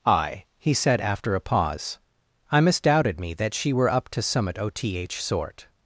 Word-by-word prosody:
"Aye," - - +2
he 150 - +1
said 125 -1 +3
after 100 -1 -2
a 95 - -2
pause. - - -1 0.5
"I 150 - +6
misdoubted 155 - +4
me 85 -2 -7
that 110 +3 -2
she 145 - 0
were 125 -1 +3
up 125 0 -1
to 120 - -4
summat 105 -5 0
o' 105 +1 -3
th' - - -8 0.4
sort. - - -4
125 Hz, 185 wpm, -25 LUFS, 100-145 Hz, 0.5 s, I